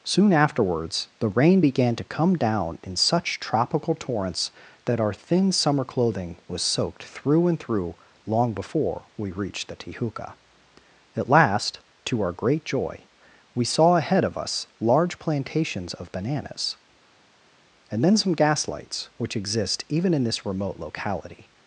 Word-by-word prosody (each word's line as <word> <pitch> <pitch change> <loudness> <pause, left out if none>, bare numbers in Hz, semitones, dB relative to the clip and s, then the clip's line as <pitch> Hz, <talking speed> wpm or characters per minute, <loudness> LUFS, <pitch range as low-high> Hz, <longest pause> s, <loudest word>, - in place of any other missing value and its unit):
Soon 190 +1 +5
afterwards 90 - +2
the 115 - 0
rain 175 - +6
began 130 -6 +3
to 115 - -7
come 170 +5 +2
down 110 - -1
in 95 -1 -10
such 170 - +3
tropical 160 0 0
torrents, 105 - -3 0.3
that 120 -2 0
our 105 -2 +1
thin 175 - +1
summer 145 -7 +3
clothing 110 -10 -2
was - - -4
soaked - - 0
through 160 +6 +1
and 165 -3 +1
through 100 - -4 0.3
long 115 +2 +1
before 100 -1 -3
we 100 -3 -6
reached 95 +1 -6
the - - -12
Tijuca. - - -8 0.8
At - - -3
last, - - +5 0.2
to - - -1
our - - 0
great 145 - -1
joy, - - -4 0.5
we 120 - 0
saw 160 +8 +6
ahead 175 +2 +3
of - - -3
us - - -3
large 155 +10 +3
plantations 140 - -3
of 90 -1 -14
bananas, 115 +10 -4 1.1
and 110 +3 -3
then 195 +6 +6
some 195 -4 +3
gas 150 -1 +3
lights, - - -7
which 115 0 -4
exist 100 -1 -1
even 170 +3 +1
in 135 - +1
this 115 -2 -2
remote 95 -1 -4
locality. - - -8
125 Hz, 150 wpm, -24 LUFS, 100-160 Hz, 1.1 s, rain